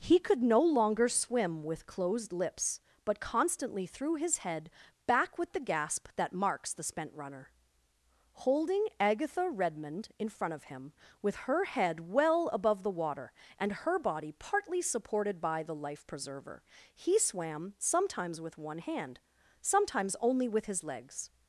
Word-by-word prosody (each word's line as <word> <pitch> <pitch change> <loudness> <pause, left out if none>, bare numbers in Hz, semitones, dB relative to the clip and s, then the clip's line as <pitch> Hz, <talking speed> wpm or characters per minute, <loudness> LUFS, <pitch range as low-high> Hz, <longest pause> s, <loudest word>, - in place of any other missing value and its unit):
He 335 - +9
could 400 - +2
no 230 -3 +7
longer 235 -7 +5
swim 230 -9 +2
with 160 +1 -6
closed 195 +2 -2
lips, 180 +1 0 0.3
but 210 -1 0
constantly 240 - 0
threw 280 - -3
his 325 +1 +2
head 165 -3 -6 0.3
back - - +4
with 345 0 -3
the 385 - -2
gasp 155 - -1
that - - -1
marks 195 +1 0
the - - -12
spent 160 -1 -5
runner. 140 -3 -13 0.8
Holding 320 +11 +2
Agatha 290 - +2
Redmond 170 - -3
in 215 - -3
front 190 -6 -4
of 145 - -15
him, 140 +1 -14 0.3
with 205 -1 0
her 320 +9 +2
head 170 - 0
well 295 - +4
above 215 -2 +2
the 210 - -1
water 160 -7 -4 0.3
and 200 +1 0
her 335 - 0
body 155 - -3
partly 365 - -1
supported 210 - -1
by 160 -1 -1
the 160 0 -7
life 145 0 -9
preserver, 140 -3 -10 0.3
he 375 +6 +3
swam 175 - 0
sometimes 180 - +1
with 165 -1 -10
one 155 +1 -8
hand, 315 - -6 0.4
sometimes 375 - +3
only 250 +1 +3
with 220 -2 0
his 200 -4 -1
legs. 155 - -8
205 Hz, 155 wpm, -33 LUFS, -, 0.8 s, He